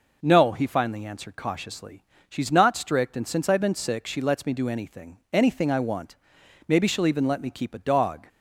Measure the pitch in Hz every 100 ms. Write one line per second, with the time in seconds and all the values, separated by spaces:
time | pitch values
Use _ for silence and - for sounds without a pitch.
0 | _ _ 147 170 127 107 135 139 120 107
1 | 107 101 - - 113 92 - - 101 95
2 | _ _ _ - 123 160 220 - - 143
3 | 127 127 113 165 160 190 202 185 - 113
4 | - - 135 143 - 131 123 117 101 95
5 | 85 90 _ 185 254 - 151 135 113 101
6 | 80 _ _ _ _ _ - 160 196 -
7 | 170 147 135 143 139 - 120 101 139 139
8 | 107 76 - _